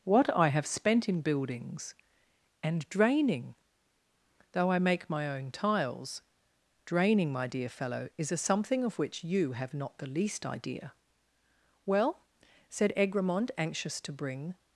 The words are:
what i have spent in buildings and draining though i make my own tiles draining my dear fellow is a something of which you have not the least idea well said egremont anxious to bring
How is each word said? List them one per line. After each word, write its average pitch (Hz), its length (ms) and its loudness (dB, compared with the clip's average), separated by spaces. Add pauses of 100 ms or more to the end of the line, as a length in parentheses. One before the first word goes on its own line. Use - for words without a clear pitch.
what 220 320 4
i 170 120 6
have 147 180 2
spent 226 420 2
in 175 140 0
buildings 139 720 -2 (680)
and 160 260 -2
draining 208 640 2 (1000)
though 180 180 2
i 180 80 4
make 180 300 2
my 147 200 -2
own 135 220 -6
tiles 135 720 -2 (600)
draining 180 460 4
my 127 140 -2
dear 123 240 -4
fellow 123 480 -6
is 151 140 -2
a 175 60 0
something 214 460 0
of 233 140 -2
which - 260 -4
you 170 280 0
have 123 240 -6
not 143 240 -6
the 139 100 -8
least 180 340 -4
idea 127 520 -8 (920)
well 208 380 2 (440)
said - 300 0
egremont 196 600 0
anxious 156 420 -4
to - 100 -10
bring 139 440 -8 (200)